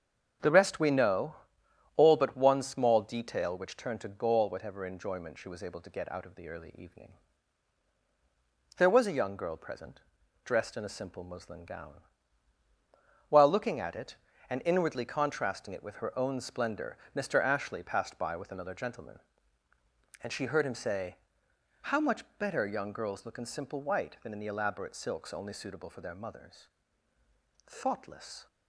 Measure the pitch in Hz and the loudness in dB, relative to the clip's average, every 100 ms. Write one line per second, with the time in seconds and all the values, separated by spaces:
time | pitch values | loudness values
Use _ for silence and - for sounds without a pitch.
0 | _ _ _ _ 160 170 196 - 156 135 | _ _ _ _ 6 8 6 2 4 6
1 | 113 95 147 - _ _ _ _ _ - | 4 4 -2 -10 _ _ _ _ _ 8
2 | 156 156 139 131 135 135 131 - 123 113 | 8 10 4 4 4 6 -2 2 6 6
3 | 101 117 117 104 87 90 95 - 131 113 | 4 -6 -4 -2 -2 -4 -8 -8 -8 -6
4 | 104 101 117 113 104 92 107 98 92 92 | -8 -2 2 4 4 -2 -8 -8 -8 -6
5 | 101 92 82 - 98 87 92 85 90 98 | -6 -6 -8 -12 -12 -10 -10 -10 -10 -8
6 | - 92 90 90 85 82 85 - 90 - | -6 -8 -10 -14 -10 -10 -12 -16 -18 -18
7 | - 92 _ _ _ _ _ _ _ _ | -20 -20 _ _ _ _ _ _ _ _
8 | _ _ _ _ _ _ _ - 180 233 | _ _ _ _ _ _ _ 4 6 6
9 | 214 139 98 98 90 80 - - 69 - | 4 0 -2 -2 -6 -6 -10 -12 -12 -18
10 | _ _ _ _ - 117 - - 101 - | _ _ _ _ 0 0 0 -6 -8 -8
11 | 95 90 90 90 - 82 87 90 78 73 | -10 -10 -12 -12 -12 -16 -12 -12 -12 -18
12 | _ _ _ _ _ _ _ _ _ _ | _ _ _ _ _ _ _ _ _ _
13 | _ _ _ 147 143 196 233 143 87 - | _ _ _ 8 8 6 0 -4 -4 -6
14 | - - _ _ - 127 170 180 165 127 | -12 -16 _ _ -6 -4 2 2 2 -2
15 | 120 - 147 - 101 95 - 92 101 - | -4 -2 -2 0 -4 -4 -10 -10 -12 -8
16 | 110 - 131 131 - - 117 104 - - | -6 -2 -2 -2 -8 -2 -2 -2 -8 -10
17 | - 143 135 139 131 139 - 90 - 104 | -8 -8 2 2 4 0 -2 -8 -2 -2
18 | - - 82 85 95 92 90 95 123 117 | -2 -4 -4 -4 -8 -8 -8 -6 -8 -8
19 | 69 - _ _ _ _ _ _ _ _ | -18 -20 _ _ _ _ _ _ _ _
20 | _ - 117 - 123 151 143 113 117 98 | _ -12 -10 -4 0 2 2 -2 -2 -2
21 | 90 - _ _ _ _ _ _ - 294 | -4 -10 _ _ _ _ _ _ -2 0
22 | 302 214 - _ 208 165 101 104 101 104 | 2 -2 -6 _ -2 0 0 -2 -4 -4
23 | 110 98 117 - 120 - 135 143 143 196 | -4 -4 -10 -10 -8 -8 -8 -6 -2 -2
24 | 90 - 113 104 107 104 104 101 92 - | -2 -10 -10 -8 -6 -2 -2 -2 -10 -8
25 | - 85 - 82 101 98 104 90 85 - | -6 -6 -6 -8 -8 -10 -12 -12 -14 -12
26 | 90 90 110 101 104 - - _ _ _ | -12 -10 -12 -12 -20 -20 -20 _ _ _
27 | _ _ _ _ _ _ _ - - - | _ _ _ _ _ _ _ -6 -4 -4
28 | - 71 - - - _ | -10 -18 -16 -16 -20 _